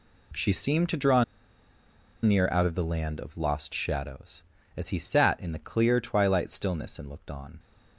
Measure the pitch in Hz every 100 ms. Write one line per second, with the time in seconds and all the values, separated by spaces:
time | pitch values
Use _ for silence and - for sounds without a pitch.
0 | _ _ _ - - 98 - 156 170 156
1 | 139 127 120 _ _ _ _ _ _ _
2 | _ _ 110 101 92 85 90 82 82 82
3 | 78 78 - - 76 71 - - - 71
4 | 69 67 - - _ _ _ - - 90
5 | - 143 120 - 87 78 - - 117 123
6 | - 104 101 92 - - 98 85 - -
7 | 71 71 - 71 69 78 _ _ _